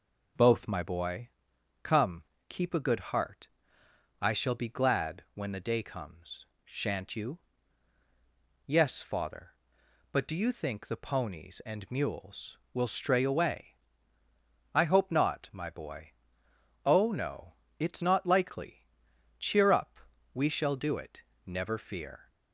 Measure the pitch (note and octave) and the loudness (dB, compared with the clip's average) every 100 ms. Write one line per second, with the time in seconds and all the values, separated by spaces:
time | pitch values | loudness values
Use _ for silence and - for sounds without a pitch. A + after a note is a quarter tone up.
0 | _ _ _ - A#2+ A2+ - F#2+ E2+ F2+ | _ _ _ 6 6 6 2 -4 -2 -2
1 | F2 F#2 B2 _ _ _ _ _ - D#3 | -2 -4 -10 _ _ _ _ _ 2 4
2 | G#2+ E2 _ _ _ - F3 D#3+ C3 A2+ | 4 -2 _ _ _ -4 -2 0 0 0
3 | - A#2+ - - - _ _ _ _ _ | 0 -2 -2 -8 -20 _ _ _ _ _
4 | _ _ G#2 A2 C3 B2 A#2 - C3 G#2 | _ _ -2 0 -2 -2 -4 0 2 2
5 | D#2+ E2+ _ - G2+ G2 G#2 A#2 - F#2 | -2 -8 _ -8 -6 -4 -2 -4 -4 -12
6 | D2+ E2 E2 - - _ _ - G#2+ G2 | -12 -16 -18 -18 -18 _ _ -6 -4 -4
7 | F#2+ A2 A2 E3 _ _ _ _ _ _ | -4 -6 -6 -8 _ _ _ _ _ _
8 | _ _ _ _ _ _ - D#3 C#3+ - | _ _ _ _ _ _ 0 2 4 0
9 | - F#2+ E2 - - _ _ _ _ _ | -2 -4 -4 -8 -18 _ _ _ _ _
10 | _ C#3 - D#3+ A#3 - D3 G#2+ - A2+ | _ -2 -2 -2 -2 -2 -6 -6 -8 -8
11 | - C3+ A#2 E2+ E2+ - - G#2+ G2+ C3+ | -2 -2 -2 -6 -12 -14 -10 -10 -6 -2
12 | C3+ E2 - - - - _ B2+ B2 - | -2 -2 -12 -16 -16 -18 _ -2 -2 -2
13 | - B2+ C3 C#3 E3 G2 - _ _ _ | 2 2 2 0 0 -2 -12 _ _ _
14 | _ _ _ _ _ _ _ C#3+ E3 F#3+ | _ _ _ _ _ _ _ 0 4 4
15 | F#3+ E3 G#2 D2 - F#2+ E2+ D#2+ D2+ D2 | 4 2 2 0 -12 -10 -10 -8 -10 -10
16 | E2 _ _ _ _ _ _ _ C#3 E3+ | -14 _ _ _ _ _ _ _ 4 4
17 | A3+ F3 E2 C#2 - _ _ _ E3 - | 4 -2 -4 -6 -16 _ _ _ -4 -2
18 | F3 F#3+ F3 F#3 F3+ - - - _ _ | 2 2 4 2 2 -8 -12 -16 _ _
19 | _ _ _ _ - G#3 G3+ C#3+ - - | _ _ _ _ 0 4 6 4 2 -20
20 | - _ _ B2 D3 - D3 C3+ D3 G#2 | -20 _ _ -2 -2 0 -2 0 -2 -2
21 | C2 - _ _ - F2+ F#2 A2 - F#2 | -6 -18 _ _ -8 -4 -2 -4 -4 -8
22 | D2 - - _ _ | -8 -12 -20 _ _